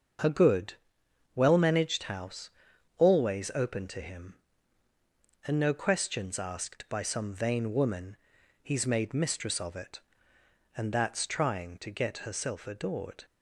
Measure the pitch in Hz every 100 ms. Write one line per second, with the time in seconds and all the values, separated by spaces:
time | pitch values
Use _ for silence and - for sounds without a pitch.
0 | _ - 156 147 170 95 95 - _ _
1 | _ _ _ - 131 175 165 165 160 -
2 | - 98 92 - - _ _ _ _ -
3 | 175 185 113 98 95 143 123 98 92 -
4 | 80 90 90 - _ _ _ _ _ _
5 | _ _ _ _ - 151 147 143 - 190
6 | - - 95 92 92 90 - - - 107
7 | 92 117 104 95 117 120 113 117 131 90
8 | 92 104 _ _ _ _ - 139 127 117
9 | 107 135 160 - 107 - 87 90 92 -
10 | _ _ _ _ _ _ _ - 110 117
11 | 117 - - - 127 98 87 90 - 101
12 | 113 - 117 - 131 107 - 104 185 143
13 | 87 - - _